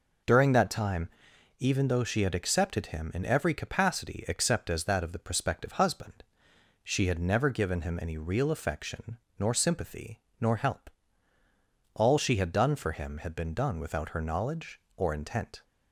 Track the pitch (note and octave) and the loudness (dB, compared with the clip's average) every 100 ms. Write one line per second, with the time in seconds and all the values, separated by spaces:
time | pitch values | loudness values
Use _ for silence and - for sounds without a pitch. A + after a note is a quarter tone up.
0 | _ _ - A#2+ C#3 B2 F#2+ - G#2 F2+ | _ _ 6 6 8 6 4 0 0 0
1 | E2+ _ - - _ _ B2+ C3+ C3+ B2 | -4 _ -20 -20 _ _ 0 2 2 2
2 | A#2 A2 F#2+ F2+ - - G3 - - D#2+ | 2 2 2 0 0 0 2 -2 -4 -8
3 | D#2 E2+ F#2+ C#3 F3 - - - F#3+ - | -6 -6 0 2 2 -2 -4 0 0 -2
4 | - E2 - F2 - A#2 - E2 - F#2+ | -8 -10 -6 -2 0 0 0 -4 0 0
5 | E2 F2 - F#2 - E2+ - - F#3 - | -2 -8 -6 -4 -4 -4 -8 0 0 0
6 | - - - _ _ _ _ _ - - | -14 -18 -20 _ _ _ _ _ -6 0
7 | F2+ E2+ F2 A2 C#3+ A2+ F#2+ F2+ E2+ E2+ | 2 2 2 2 2 0 0 0 -2 -4
8 | E2 D#2 D#2+ G2+ C#3+ D#3 - D2 - - | -4 -6 -2 0 0 -2 -4 -6 -10 -12
9 | - A2+ _ - G2+ A#2+ - E3+ - - | -12 -14 _ -2 0 2 0 -2 -6 -12
10 | - A2 _ _ A2+ A2+ C3+ - - _ | -14 -16 _ _ 0 2 -2 -4 -14 _
11 | _ _ _ _ _ _ _ _ _ - | _ _ _ _ _ _ _ _ _ 2
12 | A2+ D3 - G2 F2+ G2+ C3 D3 E2 E2 | 4 4 4 2 2 2 2 2 -2 -4
13 | C#2+ D2 D#2+ D#2+ E2 D#2 C#3 E2 D2+ D#2+ | -8 -6 -8 -4 -4 -2 -2 -2 -4 -4
14 | D#2 E2 D#2+ E2 A#2+ E3 - - _ - | -4 -4 -2 -2 -2 -6 -10 -18 _ -2
15 | F2 D2+ D2+ A2+ E2+ - _ _ _ | -2 -2 -4 -4 -6 -14 _ _ _